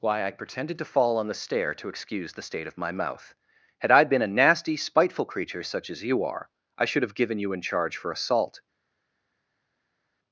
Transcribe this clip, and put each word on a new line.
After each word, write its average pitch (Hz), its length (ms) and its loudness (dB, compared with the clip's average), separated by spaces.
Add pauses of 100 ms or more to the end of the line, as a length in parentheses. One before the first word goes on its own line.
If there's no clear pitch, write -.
Why, 107 240 0
I 98 60 -2
pretended 131 480 -8
to 156 60 -4
fall 120 320 4
on 107 100 0
the 104 80 -4
stair 85 400 -2
to - 120 -10
excuse 92 460 -8
the - 80 -12
state 82 240 -8
of 78 120 -12
my 87 140 -4
mouth. 85 440 -6 (420)
Had 123 140 2
I 139 120 10
been 131 200 4
a 104 40 2
nasty, 147 480 4
spiteful 156 500 2
creature 90 360 -6
such 92 300 -6
as 85 120 -10
you 117 200 2
are, - 260 -6 (260)
I 120 100 2
should 131 180 0
have 104 100 -4
given 113 240 0
you 101 160 -2
in 90 80 -6
charge 85 360 -2
for 85 140 -6
assault." 107 500 -2 (1700)